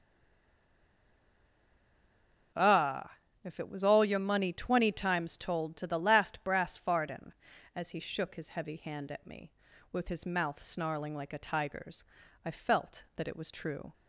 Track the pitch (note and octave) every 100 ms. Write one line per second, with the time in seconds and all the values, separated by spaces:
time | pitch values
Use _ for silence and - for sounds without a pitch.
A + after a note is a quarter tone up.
0 | _ _ _ _ _ _ _ _ _ _
1 | _ _ _ _ _ _ _ _ _ _
2 | _ _ _ _ _ - G3 F#3+ C#3+ C3+
3 | - - _ _ F3+ - - G3 G3 G#3+
4 | G#3+ G3 G3 G3+ F#3 E3+ - B3 A3+ -
5 | G3 F3 E3 - - E3+ D#3+ E3 F3 E3+
6 | F#3 A3 - - F#3+ F#3+ F3 - - E3+
7 | D3+ C3 - _ - - - - E3+ E3
8 | - - F3+ - D#3 - D#3 D#3 D#3+ D3
9 | C#3+ - F3+ - - _ _ - - F3+
10 | - E3+ F3+ F3 D#3 - - - D#3+ D#3
11 | D3+ D3+ C#3+ D3+ - D#3 D3 - - -
12 | - - - _ E3+ - - G3+ - -
13 | - - D#3 - D#3+ - E3 C#3 C3+ -